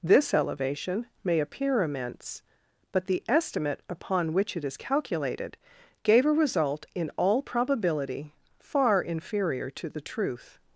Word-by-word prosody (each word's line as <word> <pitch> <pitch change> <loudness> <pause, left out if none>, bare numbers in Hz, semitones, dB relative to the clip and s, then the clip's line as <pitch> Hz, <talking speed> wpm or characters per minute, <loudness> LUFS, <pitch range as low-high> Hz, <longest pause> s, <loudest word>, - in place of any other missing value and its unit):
This 200 - +6
elevation 145 - 0 0.2
may 170 -3 +3
appear 265 - 0
immense, 135 -6 -5 0.5
but 185 -1 +1
the 185 -2 +1
estimate 220 - +1
upon 175 -1 -1
which 195 +5 +1
it 170 - -4
is 140 -1 -4
calculated 300 - -2 0.5
gave 225 +4 +7
a 305 - +4
result 165 - +1
in 165 -4 -2
all 210 +8 +3
probability 170 - -1 0.2
far 240 -9 +3
inferior 165 -5 -2
to 165 - -7
the 155 - -8
truth. 140 - -5
180 Hz, 135 wpm, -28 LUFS, 150-240 Hz, 0.5 s, gave